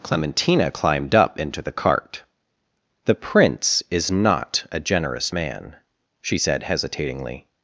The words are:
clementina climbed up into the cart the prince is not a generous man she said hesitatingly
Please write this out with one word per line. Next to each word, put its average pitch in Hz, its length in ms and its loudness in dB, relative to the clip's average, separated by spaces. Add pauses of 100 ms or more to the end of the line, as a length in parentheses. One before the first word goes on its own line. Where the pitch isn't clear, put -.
clementina 82 680 0
climbed 71 420 0
up 107 260 4
into 76 220 -6
the - 100 -6
cart - 520 0 (800)
the 107 100 4
prince - 760 2
is 87 220 0
not 95 600 0
a 82 80 -4
generous 78 560 -2
man 67 440 -6 (460)
she - 160 -2
said 71 300 0
hesitatingly 67 800 -6 (180)